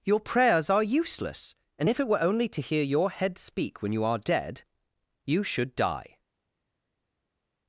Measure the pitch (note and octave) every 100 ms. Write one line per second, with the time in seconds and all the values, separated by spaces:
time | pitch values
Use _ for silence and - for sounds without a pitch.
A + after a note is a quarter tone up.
0 | - G#3+ - A#3+ B3+ E3 D3+ G3+ G#3+ C#4
1 | E4+ - E2 - - - _ - D#3+ A#3+
2 | C4 G#3 E3+ A3+ A#3+ - C3 D#3 C#3+ C#3+
3 | F#3 - F#3+ F3+ - - B2+ - G2+ A2
4 | A2 A#2 - D3+ D2+ A#2 _ _ _ _
5 | _ _ - E3+ G3+ - B2+ - G2 C#2+
6 | - _ _ _ _ _ _ _ _ _
7 | _ _ _ _ _ _